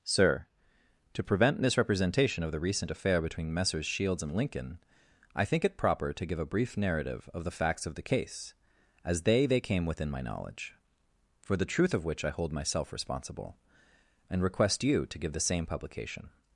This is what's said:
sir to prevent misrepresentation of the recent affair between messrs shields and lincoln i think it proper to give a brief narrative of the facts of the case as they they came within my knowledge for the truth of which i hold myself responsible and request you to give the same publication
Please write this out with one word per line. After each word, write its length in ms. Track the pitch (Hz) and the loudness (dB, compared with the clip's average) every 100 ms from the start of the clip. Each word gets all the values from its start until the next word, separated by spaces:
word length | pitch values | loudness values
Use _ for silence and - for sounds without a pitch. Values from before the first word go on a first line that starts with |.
sir 440 | - - 90 67 - _ _ _ _ _ _ | 0 4 6 4 -4 _ _ _ _ _ _
to 100 | - | -8
prevent 360 | - 95 120 - | 0 4 4 4
misrepresentation 840 | 127 127 110 98 90 110 139 - | 2 2 2 2 2 4 2 2
of 80 | 80 | -2
the 80 | 78 | 0
recent 300 | 90 101 85 | -2 -2 -4
affair 320 | - 98 87 | -2 2 2
between 320 | 80 - 80 | 2 -4 -2
messrs 320 | 82 92 80 | 0 0 -2
shields 380 | 76 - 98 90 | -4 -2 0 0
and 120 | 76 | -2
lincoln 440 | 90 139 73 64 85 _ _ _ _ _ | -2 -2 -4 -8 -12 _ _ _ _ _
i 100 | - | -2
think 180 | 101 160 | 0 2
it 140 | 196 - | 0 2
proper 340 | 101 82 71 | 2 2 -2
to 140 | - | -4
give 140 | 85 82 | -4 -2
a 60 | |
brief 300 | 76 98 120 | -2 0 -2
narrative 540 | - 98 80 65 58 - | 0 0 0 -2 -6 -8
of 80 | 90 | -6
the 80 | 85 | -6
facts 340 | - 82 - | 0 0 0
of 80 | 87 | -6
the 80 | 73 | -8
case 540 | - 127 - - - _ _ _ _ _ | -2 -2 -2 -10 -14 _ _ _ _ _
as 180 | - 87 | -2 0
they 220 | 82 117 | 4 4
they 140 | 139 127 | 4 2
came 260 | - 95 | 2 0
within 240 | 82 80 76 | 0 -2 -2
my 140 | 67 | -4
knowledge 500 | 62 50 50 - - - _ _ _ _ _ _ | -4 -6 -8 -12 -14 -16 _ _ _ _ _ _
for 160 | - | -4
the 140 | 95 90 | 0 0
truth 240 | - 180 | 2 2
of 100 | 110 | 2
which 220 | 80 76 | -2 -2
i 60 | 76 | -2
hold 200 | 69 82 | -2 -2
myself 400 | 73 71 82 73 | -2 -2 -2 -4
responsible 680 | - - 65 - - 50 - _ _ _ _ _ _ _ | -8 -6 -6 -6 -10 -10 -14 _ _ _ _ _ _ _
and 140 | 92 | 0
request 420 | 92 - 101 - | 2 4 2 4
you 220 | 131 120 | 2 2
to 140 | 65 76 | 0 -4
give 140 | 80 | -4
the 60 | 78 | -2
same 280 | - 90 80 | 0 0 0
publication 640 | 78 - - - - - _ _ | -4 -6 -10 -10 -10 -14 _ _